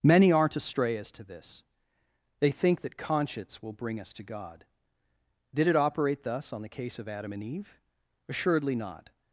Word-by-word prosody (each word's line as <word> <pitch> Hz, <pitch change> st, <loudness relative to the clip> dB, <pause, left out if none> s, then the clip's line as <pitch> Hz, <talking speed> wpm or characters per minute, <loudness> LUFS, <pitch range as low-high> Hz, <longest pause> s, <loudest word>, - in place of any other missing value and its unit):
Many 175 Hz, +6 st, +10 dB
aren't 155 Hz, -1 st, +5 dB
astray 125 Hz, -6 st, 0 dB
as 105 Hz, -, -8 dB
to -, -, -15 dB
this: -, -, -12 dB, 0.8 s
they 145 Hz, 0 st, +5 dB
think 175 Hz, +5 st, +2 dB
that -, -, -9 dB
conscience 145 Hz, -9 st, -3 dB
will 110 Hz, 0 st, -10 dB
bring 110 Hz, 0 st, -6 dB
us 100 Hz, +2 st, -12 dB
to 110 Hz, -, -13 dB
God. 95 Hz, -6 st, -12 dB, 0.9 s
Did 155 Hz, +4 st, +3 dB
it 175 Hz, -, +5 dB
operate 145 Hz, -1 st, +2 dB
thus, 130 Hz, +5 st, -5 dB
on 110 Hz, -, -8 dB
the 110 Hz, -, -11 dB
case 120 Hz, +2 st, -7 dB
of 115 Hz, -2 st, -11 dB
Adam 105 Hz, -1 st, -8 dB
and 100 Hz, +1 st, -9 dB
Eve? 155 Hz, -, -10 dB, 0.5 s
Assuredly 155 Hz, -7 st, +1 dB
not. 95 Hz, -9 st, -8 dB
125 Hz, 180 wpm, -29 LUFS, 110-150 Hz, 0.9 s, Many